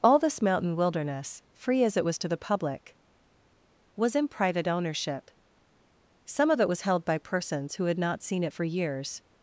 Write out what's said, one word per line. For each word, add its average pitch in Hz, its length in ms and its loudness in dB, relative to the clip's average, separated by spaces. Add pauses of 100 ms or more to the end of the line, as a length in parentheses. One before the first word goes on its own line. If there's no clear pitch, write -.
All 254 140 8
this 302 240 2
mountain 180 340 2
wilderness, 156 680 -2 (100)
free 254 300 0
as 220 120 2
it 170 120 2
was 170 140 -2
to 170 100 -6
the 165 80 -2
public, - 580 -4 (1000)
was 233 180 0
in 294 140 2
private 180 360 0
ownership. 170 640 -4 (920)
Some 302 260 2
of 302 80 4
it 202 120 4
was 175 140 -2
held 185 220 0
by 160 140 0
persons 156 580 -4
who 185 100 -2
had 170 120 0
not 170 240 -2
seen 185 220 -2
it 156 100 -2
for 170 140 -6
years. 160 580 -4 (200)